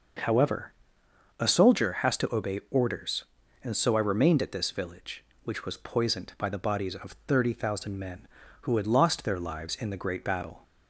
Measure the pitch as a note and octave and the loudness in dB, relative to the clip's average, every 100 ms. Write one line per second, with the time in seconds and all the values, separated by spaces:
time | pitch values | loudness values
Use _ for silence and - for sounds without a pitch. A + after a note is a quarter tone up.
0 | _ - - A2+ C#3+ - - _ _ _ | _ -6 0 2 2 0 -8 _ _ _
1 | _ _ _ - A2+ - A3 A3+ G2+ - | _ _ _ -4 0 6 6 6 0 0
2 | C3 - B2 A2+ G2 G2 _ C3+ B2 E2+ | -2 0 -2 -2 -2 -6 _ 0 0 -2
3 | - - - _ _ _ B2+ G#2+ B2+ A2 | -6 -10 -12 _ _ _ -6 0 2 2
4 | G#2 G2+ D3 D#3+ - F#2+ - - F2 F2+ | 2 4 4 4 0 -4 -6 -6 -8 -10
5 | - - _ _ - A2 - - - B2 | -16 -16 _ _ -8 -6 -8 -10 -4 -2
6 | A#2 G#2 - - G2+ F#2+ G#2+ G2+ F#2+ G2 | 0 -2 -8 -6 -6 -2 -2 -2 -4 -8
7 | F#2+ - - C3+ A#2+ A2 A2+ G#2 G#2+ G2 | -12 -16 0 2 2 -2 -4 -4 -6 -8
8 | F#2+ F2+ - - - - - A#2 G2+ B2 | -8 -12 -18 -20 -20 -10 -2 0 4 4
9 | E3 - - F#2 E2+ D#2+ E2+ - A2 G2 | 4 2 -2 -2 -4 -6 -8 -6 -6 -4
10 | F#2+ F#2 - F#2 F2 F2 _ _ | -4 -4 -2 -4 -6 -14 _ _